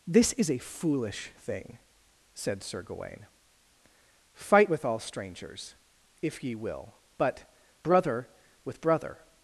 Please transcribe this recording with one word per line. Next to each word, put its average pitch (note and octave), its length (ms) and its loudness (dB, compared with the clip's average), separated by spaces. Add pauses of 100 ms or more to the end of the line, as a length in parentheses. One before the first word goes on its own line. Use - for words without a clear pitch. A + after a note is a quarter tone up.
"This A3 260 6
is F#3+ 160 0
a C3 80 0
foolish C3 800 -4
thing," - 420 -8 (540)
said G2 300 -6
Sir - 180 -8
Gawain. F2+ 460 -12 (1040)
"Fight G#3 380 6
with D#3+ 160 -2
all A2+ 140 0
strangers, - 760 -12 (460)
if D#3 220 -4
ye B2 120 -4
will, G#2 400 -8 (220)
but - 280 0 (380)
brother D#3+ 460 2 (360)
with - 160 -10
brother. - 380 0 (240)